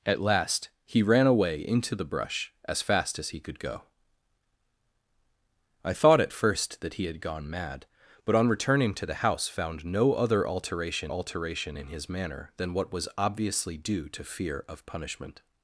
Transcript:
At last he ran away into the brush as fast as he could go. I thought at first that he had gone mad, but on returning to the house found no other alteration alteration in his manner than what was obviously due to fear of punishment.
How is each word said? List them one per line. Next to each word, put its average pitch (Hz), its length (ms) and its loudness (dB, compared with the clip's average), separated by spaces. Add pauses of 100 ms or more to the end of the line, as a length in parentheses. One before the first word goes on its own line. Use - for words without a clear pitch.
At - 160 2
last 98 480 0 (160)
he 113 180 4
ran 120 240 8
away 92 320 4
into 117 360 0
the 95 100 -4
brush - 480 -6 (120)
as - 160 -2
fast - 380 0
as 78 100 -8
he 82 100 -10
could - 200 -12
go. - 240 -6 (2000)
I 90 100 -2
thought 151 280 8
at - 120 0
first - 480 0
that - 140 -6
he 92 100 -2
had 80 160 -8
gone 78 280 -6
mad, 78 360 -8 (400)
but 104 100 4
on 117 140 6
returning 123 460 2
to - 100 -6
the 76 100 -6
house 101 320 0
found 80 360 -6
no 101 300 2
other 110 340 2
alteration 85 680 -4
alteration 82 680 -6
in 69 100 -10
his 78 220 -10
manner 90 480 -6
than 90 160 -4
what 92 200 -2
was 85 240 -4
obviously 101 600 -2
due 78 320 -2
to - 140 -12
fear 78 460 -4
of - 160 -14
punishment. - 560 -10 (240)